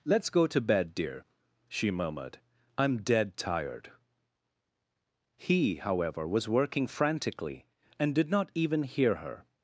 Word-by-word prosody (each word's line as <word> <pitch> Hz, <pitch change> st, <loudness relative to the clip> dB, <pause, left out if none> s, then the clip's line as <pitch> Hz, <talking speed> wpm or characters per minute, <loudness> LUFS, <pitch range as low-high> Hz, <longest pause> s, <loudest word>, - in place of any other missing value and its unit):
'Let's 215 Hz, +3 st, +3 dB
go 170 Hz, -3 st, +5 dB
to 145 Hz, -2 st, +2 dB
bed, 90 Hz, -7 st, +2 dB
dear,' -, -, -5 dB, 0.4 s
she 105 Hz, -, -1 dB
murmured; 75 Hz, -8 st, -5 dB, 0.4 s
'I'm 135 Hz, -4 st, +2 dB
dead 110 Hz, -3 st, +2 dB
tired.' -, -, -4 dB, 1.4 s
He, 180 Hz, -2 st, +2 dB
however, 85 Hz, -5 st, -2 dB
was 110 Hz, +5 st, 0 dB
working 135 Hz, +3 st, +2 dB
frantically, 150 Hz, -, -2 dB, 0.3 s
and 145 Hz, -1 st, +1 dB
did 160 Hz, -1 st, +3 dB
not 200 Hz, 0 st, +1 dB
even 160 Hz, -2 st, +1 dB
hear 135 Hz, -2 st, +2 dB
her. -, -, -11 dB
130 Hz, 130 wpm, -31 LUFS, 95-155 Hz, 1.4 s, go